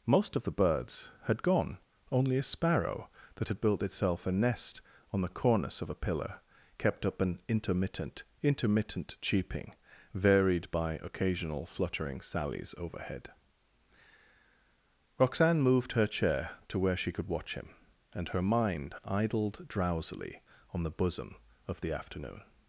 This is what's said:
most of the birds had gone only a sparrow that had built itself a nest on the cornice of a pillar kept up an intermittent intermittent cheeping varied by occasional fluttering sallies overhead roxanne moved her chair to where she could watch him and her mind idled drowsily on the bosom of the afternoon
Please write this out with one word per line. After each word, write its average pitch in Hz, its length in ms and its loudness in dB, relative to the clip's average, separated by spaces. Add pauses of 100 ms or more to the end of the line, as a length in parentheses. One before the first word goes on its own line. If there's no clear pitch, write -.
most 165 300 4
of 127 80 0
the 87 80 -2
birds 78 600 0 (120)
had 110 200 0
gone 156 340 0 (340)
only 131 260 2
a 139 60 0
sparrow 139 640 0 (260)
that - 140 -4
had 101 140 -2
built 104 220 2
itself 95 420 0
a 92 80 0
nest 117 480 0 (320)
on 98 80 0
the 90 140 -2
cornice 113 460 2
of 85 100 -6
a - 100 -6
pillar - 400 -2 (360)
kept - 280 0
up 98 140 -2
an 90 280 0
intermittent 92 760 -2 (200)
intermittent 107 760 0
cheeping - 540 -2 (380)
varied 95 580 6
by 82 240 0
occasional 87 680 -2
fluttering 73 540 -4
sallies 65 580 -4
overhead - 540 -10 (1900)
roxanne 160 440 4
moved 127 320 4
her 107 140 4
chair 80 500 0 (100)
to - 100 -4
where 92 200 2
she - 160 -4
could - 160 -6
watch 80 260 -4
him - 180 -12 (380)
and 87 180 -6
her 90 140 0
mind 95 520 0 (100)
idled 107 640 -2
drowsily 80 760 -4 (300)
on 87 100 -2
the 80 140 -4
bosom 87 400 -2 (320)
of 87 100 -6
the 80 140 -2
afternoon 69 500 -10 (260)